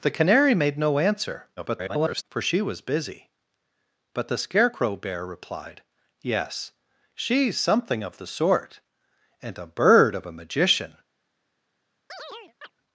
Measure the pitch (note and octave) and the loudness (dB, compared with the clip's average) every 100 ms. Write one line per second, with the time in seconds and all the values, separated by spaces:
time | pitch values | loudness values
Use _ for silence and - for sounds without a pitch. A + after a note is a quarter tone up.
0 | C#3+ - E3 A#3+ C#4+ G3+ D3 C#3+ D3+ C#3+ | -2 2 4 6 6 4 2 2 0 2
1 | F3+ G#3 - - - - F2 A2+ F#2+ A2 | 2 0 -6 -8 -12 -10 -6 -4 -4 -2
2 | D#3 - - A#2+ - F#3 F#3 F2 - D3 | -2 -2 -6 -4 0 0 -2 -6 -4 -4
3 | B2 - _ _ _ _ _ _ _ _ | -4 -12 _ _ _ _ _ _ _ _
4 | _ - - B2 - F#3+ A#3 - A#2 G2 | _ -8 -4 -4 0 2 2 2 -2 -2
5 | G2 F2 F2+ F2 - E2 D#2 E2 _ _ | -6 -6 -8 -10 -10 -10 -10 -18 _ _
6 | _ _ B2+ G#2+ D2 - - _ _ _ | _ _ -4 -2 -4 -10 -14 _ _ _
7 | _ - - C4 C4 C#3+ - A3 A#3+ A2 | _ -12 -2 0 0 0 0 0 0 -4
8 | G2 - F2 - E3+ F#3 - - _ _ | -4 -10 -14 -2 2 2 0 -20 _ _
9 | _ _ _ _ A#2 F#2+ E2 - D3 A3 | _ _ _ _ -12 -10 -12 2 6 8
10 | B2 F#2+ F2 E2 E2 C3 F#3 - E2 - | 6 0 -8 -14 -6 0 2 0 -2 -14
11 | _ _ _ _ _ _ _ _ _ _ | _ _ _ _ _ _ _ _ _ _
12 | _ F5+ D5+ A#4 F#4 _ - _ _ | _ -16 -14 -16 -20 _ -20 _ _